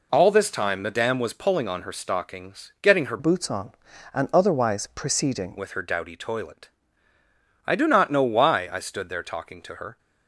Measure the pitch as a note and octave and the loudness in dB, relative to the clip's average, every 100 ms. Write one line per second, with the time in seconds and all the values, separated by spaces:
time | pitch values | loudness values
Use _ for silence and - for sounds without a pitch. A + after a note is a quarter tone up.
0 | _ C3 F#3 G#3+ - - G#2 F#2+ G#2 A2 | _ 6 6 6 2 -2 -2 0 -2 0
1 | A#2 C3 A#2 - - F3+ A2 F2+ F#2+ - | 2 2 -2 -2 0 0 -2 -6 -8 -12
2 | - F#2+ - F#2+ F#2 G#2 - _ G3+ F#3+ | -4 -4 -4 -14 -16 -18 -20 _ 4 4
3 | B2 A2+ D#3+ F3+ - A2 A2 _ _ - | 2 -2 0 0 0 -6 -6 _ _ -20
4 | - B2+ C#3 E3+ G3 C#3+ A#2 G2+ - - | -8 -4 2 4 4 2 0 0 -6 -10
5 | C#3+ - C#3+ A2 F#2 F#2+ F#2+ F#2+ F2+ E2+ | -4 -2 -2 -2 -8 -8 -8 -8 -4 -6
6 | E2 E2 - A2+ E2 - - _ _ _ | -6 -12 -8 -8 -8 -16 -20 _ _ _
7 | _ _ _ _ _ _ - F#3 D#4 A3 | _ _ _ _ _ _ -4 0 4 4
8 | F3 C#3+ C3 A2 D3 A2 F2+ F#2 - G#2 | 4 2 2 4 4 4 -2 -8 -8 -10
9 | F2+ F2 - E2+ - E2+ - E2+ F#2+ - | -6 -8 -8 -10 -12 -20 -16 -14 -14 -16
10 | _ _ | _ _